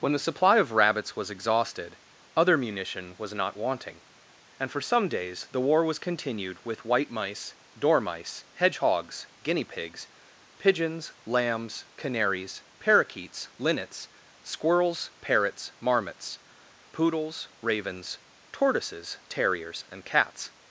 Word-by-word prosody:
When 145 - +2
the 145 +2 -1
supply 190 +6 +6
of 195 - +4
rabbits 105 -1 +4
was - - -4
exhausted, 110 +3 -1 0.4
other 170 +1 +7
munition 95 -7 -5
was 105 -1 -7
not 100 - -2
wanting, - - -5 0.6
and 135 -1 -3
for 145 - -3
some 240 +1 +3
days 90 - -5
the 130 - -1
war 155 +5 +5
was 160 -2 -1
continued 115 - -5
with 115 -2 -6
white 125 +5 +2
mice, 105 -3 -5 0.2
dormice, - - +1
hedgehogs, - - +1 0.2
guinea - - +1
pigs, 85 0 -9 0.5
pigeons, 165 -4 +1
lambs, 115 -2 -1
canaries, 100 -8 -1 0.2
parakeets, - - +3
linnets, - - -2 0.3
squirrels, 175 +1 +1
parrots, - - +1
marmots, 120 -5 -1 0.5
poodles, 160 -1 -1
ravens, 100 -5 -3 0.3
tortoises, 85 +1 0
terriers, 85 -2 -1
and - - -13
cats. - - +1
120 Hz, 120 wpm, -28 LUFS, 100-160 Hz, 0.6 s, other